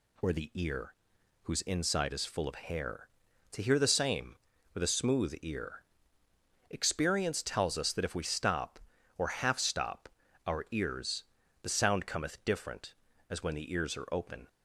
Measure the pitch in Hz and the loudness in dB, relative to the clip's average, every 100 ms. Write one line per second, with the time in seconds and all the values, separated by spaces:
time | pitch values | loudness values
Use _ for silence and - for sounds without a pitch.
0 | _ _ 95 80 76 92 85 65 - _ | _ _ 0 2 -2 -2 -2 -2 -6 _
1 | _ _ _ _ - 82 - 90 80 78 | _ _ _ _ -2 -2 0 -2 2 2
2 | 71 67 - - 71 - - 82 65 52 | 0 -2 -4 -2 -4 -4 -6 -4 -4 -6
3 | - _ _ _ _ - 101 143 135 - | -14 _ _ _ _ -4 2 4 6 4
4 | 139 82 62 - _ _ _ 104 107 - | 2 0 -4 -16 _ _ _ -2 0 2
5 | 120 135 87 - 82 69 52 - _ _ | 2 2 2 -2 -6 -6 -8 -12 _ _
6 | _ _ _ _ _ _ _ - - - | _ _ _ _ _ _ _ 0 0 4
7 | 156 196 185 156 - - 90 80 73 - | 2 4 2 0 0 2 2 2 0 0
8 | 95 90 - - 107 80 64 - - _ | 0 -2 -2 2 2 2 -2 -10 -20 _
9 | _ - 85 - 127 127 - - 60 - | _ -2 -2 2 0 2 0 0 -2 -6
10 | - _ _ _ - 80 - 110 85 64 | -16 _ _ _ -2 -2 0 0 0 -2
11 | - - - _ _ _ - - 104 101 | -4 -6 -8 _ _ _ -2 4 4 4
12 | - 87 69 - - 101 - - - _ | 0 -4 -4 -2 0 0 -2 -10 -12 _
13 | _ _ _ 85 85 78 78 90 78 - | _ _ _ -4 -2 -2 0 0 0 -2
14 | - 90 - 60 60 _ | -2 -4 -4 -12 -14 _